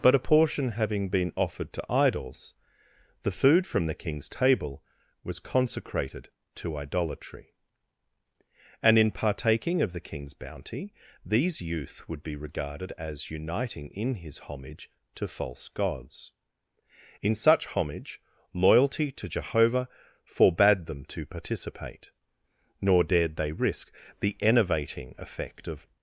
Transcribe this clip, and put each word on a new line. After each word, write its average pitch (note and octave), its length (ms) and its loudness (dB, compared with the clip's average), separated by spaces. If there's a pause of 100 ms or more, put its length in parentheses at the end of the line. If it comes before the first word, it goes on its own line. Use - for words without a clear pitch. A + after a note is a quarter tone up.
But B2+ 140 6
a C3 40 2
portion D3+ 500 4
having G#2+ 400 0
been F2+ 280 2
offered F2 360 -2
to - 160 -6
idols, G2+ 640 0 (720)
the G2+ 80 0
food D#3+ 360 4
from F2+ 180 0
the D#2 80 -2
king's D2+ 340 -6
table F#2 560 0 (400)
was - 160 -6
consecrated E2+ 920 -2 (260)
to D#2+ 200 -4
idolatry; D2 800 -6 (1300)
and A2+ 160 6
in A2 140 6
partaking A2+ 720 0
of F2+ 100 -2
the F2+ 60 -6
king's C#2+ 340 -10
bounty D2+ 580 -10 (320)
these C#3 380 0
youth E2 480 -6
would D2+ 140 -6
be D2+ 120 -6
regarded D2 640 -6
as D#2 340 -8
uniting D#2+ 600 -6
in A#2 240 -2
his E2 240 -10
homage D2 500 -12 (240)
to - 140 -6
false - 420 -8
gods. D#2 600 -6 (880)
In G#2+ 140 2
such D#3 320 4
homage E2+ 540 -4 (340)
loyalty A#2+ 560 4
to - 160 -8
Jehovah A#2 640 0 (360)
forbade G2+ 640 4
them C#2+ 200 -8
to D#2 200 -6
participate. - 840 -8 (680)
Nor F#2 220 6
dared E2 320 2
they D2+ 160 -2
risk F#2+ 420 -4 (280)
the G2+ 180 -2
enervating F2 800 2
effect - 480 -10
of D#2 220 -8 (140)